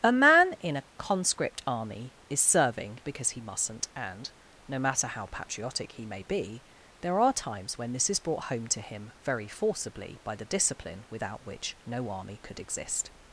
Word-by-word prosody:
A 230 - +8
man 320 +7 +10
in 165 -4 -3
a 135 - -4
conscript 185 -3 0
army 110 +1 -5
is 145 0 +3
serving 115 -1 +5
because 140 -4 -1
he 125 - -11
mustn't, 110 +1 -2
and, - - -8 0.4
no 135 -1 -4
matter 135 -1 +2
how - - -7
patriotic - - -6
he 115 - -13
may 95 -3 -10
be, 110 +7 -5 0.4
there 180 +3 0
are 255 +3 +6
times 100 - -5
when 120 0 -7
this 125 +6 +3
is 200 - +2
brought 160 -2 -3
home 115 -3 -5
to 110 - +2
him 105 +1 -13
very 115 -7 -2
forcibly 215 - -4
by - - -7
the - - -11
discipline - - 0
without - - -7
which - - -7
no 120 +1 -6
army 95 +1 -10
could - - -13
exist. - - -3
125 Hz, 180 wpm, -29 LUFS, 110-165 Hz, 0.4 s, man